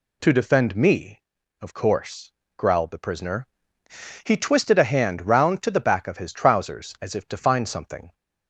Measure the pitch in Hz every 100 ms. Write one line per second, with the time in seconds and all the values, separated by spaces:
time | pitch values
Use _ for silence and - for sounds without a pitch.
0 | _ _ - 127 - 135 120 98 170 117
1 | - - _ _ _ _ - - 147 139
2 | - - - _ _ - 104 87 82 -
3 | - 85 87 104 135 _ _ _ _ -
4 | - - - 220 - 285 - 190 104 139
5 | 110 87 87 120 156 190 - 190 120 92
6 | - 87 87 - 135 107 85 62 - -
7 | 95 104 - 101 135 127 113 87 82 71
8 | - _ _ _